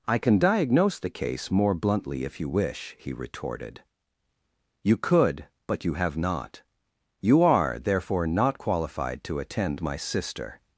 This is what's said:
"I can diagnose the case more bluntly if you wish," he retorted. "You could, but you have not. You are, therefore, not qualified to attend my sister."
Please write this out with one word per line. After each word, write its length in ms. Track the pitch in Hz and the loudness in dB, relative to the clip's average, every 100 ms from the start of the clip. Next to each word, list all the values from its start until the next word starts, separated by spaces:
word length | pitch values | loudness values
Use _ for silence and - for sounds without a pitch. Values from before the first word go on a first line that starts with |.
| - | 0
"I 100 | 117 | 2
can 220 | 131 104 | 4 6
diagnose 600 | 180 220 139 139 202 - | 6 4 2 4 2 0
the 120 | - | -10
case 400 | - 64 64 - | -4 -4 -4 0
more 240 | 95 104 | 2 2
bluntly 480 | 87 101 101 69 69 | 2 0 0 -2 -6
if 160 | 67 - | -6 -6
you 100 | 73 | -2
wish," 460 | 87 85 - - - | 0 0 -4 -14 -12
he 160 | 71 | -10
retorted. 720 | 62 62 - 67 58 60 58 _ _ _ _ _ _ _ _ _ _ | -8 -10 -8 -8 -8 -10 -14 _ _ _ _ _ _ _ _ _ _
"You 160 | 95 107 | 0 0
could, 480 | - 175 110 69 - _ - | 4 4 4 0 -12 _ -6
but 180 | 107 | -4
you 80 | 87 | -2
have 240 | 78 90 76 | -2 -2 0
not. 460 | 90 82 - - _ _ _ _ _ _ | -2 -2 -8 -16 _ _ _ _ _ _
You 240 | 98 147 | 4 6
are, 340 | 170 120 71 60 | 6 4 2 -2
therefore, 480 | 80 95 - 92 | -2 -2 0 -2
not 340 | 82 87 131 - | 0 2 0 0
qualified 680 | 117 90 78 - 64 65 | -2 -2 -2 -4 -6 -6
to 160 | - 73 | -6 -8
attend 420 | 69 - 92 71 | -6 -4 -2 -2
my 140 | 76 73 | -4 -6
sister." 640 | - 98 - - 55 - _ | -4 -6 -6 -10 -12 -14 _